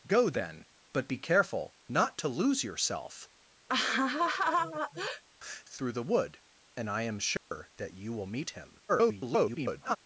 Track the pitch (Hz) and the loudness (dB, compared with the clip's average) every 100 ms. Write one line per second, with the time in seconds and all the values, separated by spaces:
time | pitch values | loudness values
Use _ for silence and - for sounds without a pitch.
0 | - 208 226 120 87 80 - _ _ 139 | 4 4 6 2 -4 -8 -18 _ _ -2
1 | - 131 - 180 185 98 - _ - 135 | -2 -6 4 4 4 0 -4 _ -2 2
2 | 254 - 151 123 269 277 110 80 - 85 | 2 0 -4 2 2 2 -2 -2 -2 -2
3 | 64 - - _ _ _ _ 247 - 226 | -6 -14 -18 _ _ _ _ 0 0 2
4 | 262 285 339 - 320 339 330 311 302 330 | 0 2 0 2 2 2 2 -2 -6 -4
5 | 415 554 _ _ - - - - 127 120 | -6 -8 _ _ -14 -14 -16 -4 -4 -2
6 | 127 220 85 - _ _ _ - 107 104 | 0 0 0 -8 _ _ _ -6 -2 -2
7 | 113 104 - - _ 80 - - 98 92 | -2 -2 -2 -4 _ -10 -10 -10 -10 -8
8 | 107 117 95 117 165 - 76 - - - | -6 -6 -4 -6 -6 -10 -16 -20 0 4
9 | 233 98 123 160 - 120 120 78 - 226 | 4 2 0 2 2 2 -4 -4 -4 -4